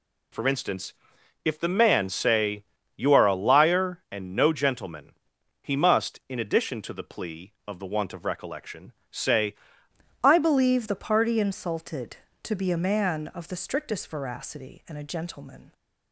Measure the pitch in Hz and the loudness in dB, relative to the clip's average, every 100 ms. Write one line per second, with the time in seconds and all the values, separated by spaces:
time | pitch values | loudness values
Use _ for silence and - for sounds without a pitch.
0 | _ _ _ - 123 135 - 95 - _ | _ _ _ -2 -2 0 -4 -6 -8 _
1 | _ _ _ _ 156 - 170 190 226 127 | _ _ _ _ -4 -2 -2 4 4 4
2 | 95 - 123 110 107 104 _ _ _ - | 0 0 2 2 2 -4 _ _ _ -2
3 | 131 139 104 95 107 139 160 180 185 180 | 6 6 6 4 4 6 6 2 -2 -8
4 | _ 101 92 98 151 143 139 123 98 78 | _ -10 -6 2 2 2 -2 -2 -8 -10
5 | 71 _ _ _ _ _ - 139 175 123 | -16 _ _ _ _ _ -4 2 4 4
6 | - - _ 123 107 214 - 113 - 98 | 2 -12 _ -8 0 0 0 -8 -8 -10
7 | - - 90 80 90 _ - 92 95 104 | -10 -8 -8 -8 -16 _ -12 -10 -4 -2
8 | 98 90 95 87 85 78 - 82 90 _ | -2 -4 -6 -4 -8 -10 -12 -16 -16 _
9 | _ - - 113 107 - _ _ _ _ | _ -6 0 2 0 -6 _ _ _ _
10 | _ _ 269 330 311 277 254 254 220 196 | _ _ 4 6 4 4 4 2 0 -6
11 | - 214 226 226 202 - 180 165 - 151 | 0 0 2 0 0 -2 -4 -6 -6 -8
12 | 120 - _ _ - 190 190 170 185 214 | -8 -12 _ _ -6 -2 0 0 0 0
13 | 196 156 156 - 160 180 - 294 - 208 | 0 -2 -6 -10 -10 -10 -4 -4 -2 -8
14 | - 151 135 123 - 143 131 - - 147 | -6 -8 -6 -8 -10 -12 -14 -16 -12 -12
15 | 147 170 170 - 143 127 156 _ _ _ | -6 -6 -6 -10 -16 -18 -20 _ _ _
16 | _ | _